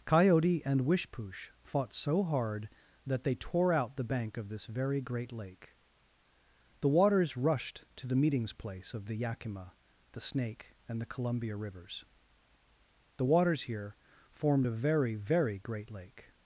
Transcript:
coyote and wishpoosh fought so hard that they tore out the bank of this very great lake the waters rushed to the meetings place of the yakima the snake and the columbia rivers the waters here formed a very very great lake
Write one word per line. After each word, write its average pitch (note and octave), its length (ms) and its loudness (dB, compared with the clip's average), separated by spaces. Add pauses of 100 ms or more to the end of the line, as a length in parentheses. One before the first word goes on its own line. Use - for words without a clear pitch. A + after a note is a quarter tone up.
coyote E3+ 600 6
and C3+ 160 4
wishpoosh B2 680 -2 (140)
fought C3+ 300 -2
so E3 300 0
hard A2+ 460 0 (360)
that C3 180 -2
they C3 120 2
tore F3+ 360 2
out C3+ 240 0
the C3+ 80 -4
bank A#2 340 -2
of G#2 120 -8
this G#2+ 160 -8
very C3+ 360 -2
great A#2+ 300 -6
lake G2+ 440 -12 (1040)
the C#3+ 80 2
waters F3+ 480 4
rushed C3+ 460 -2 (140)
to B2+ 100 -10
the B2 80 0
meetings C3+ 380 2
place F#2+ 400 -10
of G2+ 120 -8
the A2 100 -6
yakima G#2+ 580 -6 (400)
the A#2 80 -10
snake - 520 -6 (160)
and A2+ 100 -4
the A2+ 60 -4
columbia A#2+ 500 -4
rivers G2 500 -10 (1120)
the B2+ 80 0
waters E3 400 2
here G#2+ 320 -8 (360)
formed C#3 360 2
a A#2+ 60 0
very B2 440 0
very G#2+ 440 0
great G#2+ 320 -8
lake F#2+ 360 -16 (200)